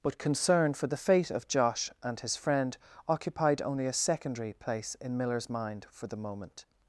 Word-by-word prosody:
But 145 - -1
concern 150 +2 +4
for 140 - -3
the 150 - -2
fate 180 +2 +4
of - - -5
Josh 120 -5 +3
and 120 -1 -5
his 120 -4 -1
friend 135 -4 0 0.3
occupied 155 -2 +2
only 135 -1 -2
a 130 - -1
secondary 125 - 0
place 110 +1 -5
in 125 -1 -4
Miller's 120 -1 -2
mind 110 -4 -6
for - - -11
the 115 - -8
moment. 100 -4 -10
130 Hz, 185 wpm, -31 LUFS, 115-150 Hz, 0.3 s, concern